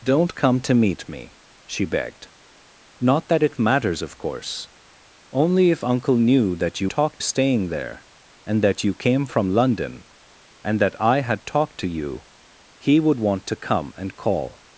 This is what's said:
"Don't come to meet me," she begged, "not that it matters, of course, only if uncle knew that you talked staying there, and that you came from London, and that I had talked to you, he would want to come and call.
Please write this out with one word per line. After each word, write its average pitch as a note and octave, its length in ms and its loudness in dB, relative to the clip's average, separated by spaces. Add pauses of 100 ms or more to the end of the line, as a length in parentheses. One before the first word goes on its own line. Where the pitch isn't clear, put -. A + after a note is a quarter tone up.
"Don't D3 300 2
come B2+ 280 2
to C3 120 0
meet A2 340 2
me," C2+ 280 -14 (320)
she - 180 -4
begged, D2 440 -8 (720)
"not C3 280 2
that D#3+ 140 2
it D3+ 160 0
matters, A2+ 420 0
of D#2+ 160 -10
course, - 540 -10 (600)
only F3+ 400 2
if E3 140 -2
uncle B2 320 0
knew A#2 400 4
that E2+ 240 -4
you F#2+ 100 -2
talked - 320 -2
staying B2+ 480 0
there, C2 360 -8 (400)
and G#2+ 180 0
that G2+ 200 2
you G2+ 120 0
came C3 320 0
from G2 280 0
London, F#2 520 0 (580)
and G#2+ 160 -2
that G2 200 0
I A#2+ 200 2
had A#2 260 -4
talked - 320 -2
to F#2 100 -6
you, D2 360 -6 (520)
he C#3+ 220 4
would D#3 220 2
want G2+ 260 0
to G#2+ 100 -4
come E2 400 -4
and F#2+ 200 -8
call. D2+ 420 -4 (180)